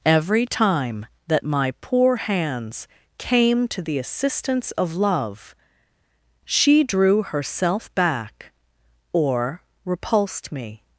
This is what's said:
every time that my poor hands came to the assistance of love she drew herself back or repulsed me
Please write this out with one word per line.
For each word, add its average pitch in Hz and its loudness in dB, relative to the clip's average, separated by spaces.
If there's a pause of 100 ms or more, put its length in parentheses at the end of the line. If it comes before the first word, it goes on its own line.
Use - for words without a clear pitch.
every 175 2
time 131 0 (220)
that 160 2
my 139 0
poor 254 2
hands 147 -4 (300)
came 240 2
to - -6
the 151 -2
assistance - -4
of 165 -2
love 156 -2 (880)
she 294 4
drew 196 4
herself 175 -4
back 139 -2 (600)
or 139 0 (240)
repulsed 196 -2
me 113 -10 (140)